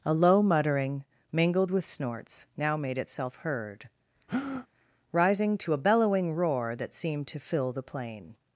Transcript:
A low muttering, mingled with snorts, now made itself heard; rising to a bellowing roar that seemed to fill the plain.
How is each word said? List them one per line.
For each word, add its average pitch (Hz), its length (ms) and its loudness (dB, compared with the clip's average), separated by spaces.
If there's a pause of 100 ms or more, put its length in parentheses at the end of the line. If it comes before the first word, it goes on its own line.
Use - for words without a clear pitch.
A 156 120 2
low 180 260 8
muttering, 143 640 2 (280)
mingled 175 400 2
with 190 140 0
snorts, - 600 -6 (100)
now 151 220 -2
made 131 200 -4
itself 127 380 -6
heard; 113 540 -8 (1200)
rising 196 460 2
to 170 160 -2
a 147 40 2
bellowing 196 580 2
roar 131 420 -2
that - 180 -8
seemed 147 340 -4
to 143 120 -8
fill 131 320 -2
the 127 100 -6
plain. 110 540 -12 (200)